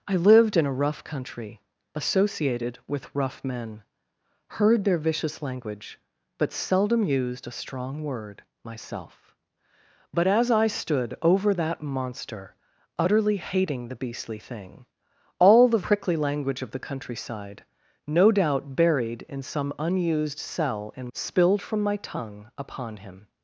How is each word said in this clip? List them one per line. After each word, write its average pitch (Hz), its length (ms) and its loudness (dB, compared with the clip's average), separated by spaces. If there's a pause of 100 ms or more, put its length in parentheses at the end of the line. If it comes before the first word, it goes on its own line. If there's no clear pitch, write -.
I 196 80 0
lived 208 420 8
in 151 80 4
a 139 80 0
rough 143 300 0
country. 120 580 -8 (320)
Associated 143 920 0
with 143 260 -6
rough 135 300 -2
men, 117 400 -6 (680)
heard 214 340 4
their 190 120 4
vicious 156 440 -2
language, 120 580 -6 (380)
but - 160 0
seldom 208 500 0
used 131 440 0
a - 100 -10
strong 135 440 -8
word 113 420 -8 (200)
myself. 110 720 -12 (800)
But 170 120 2
as 220 240 4
I 220 180 4
stood 127 540 -2
over 190 320 4
that 165 300 -2
monster, 127 720 -6 (420)
utterly 208 380 2
hating 151 540 -4
the 123 80 -8
beastly 117 420 -8
thing, - 460 -14 (520)
all 226 300 8
the 220 180 2
prickly 175 360 0
language 143 480 -2
of 113 80 -10
the 131 80 -6
countryside, 113 840 -8 (440)
no 175 240 6
doubt 143 440 0
buried 127 520 2
in 139 160 -8
some 143 340 -4
unused 160 640 -2
cell 110 560 -4
in 127 180 -8
spilled 190 480 2
from 214 180 -4
my 208 160 -2
tongue 110 640 -10
upon 117 400 -8
him. 98 300 -16 (160)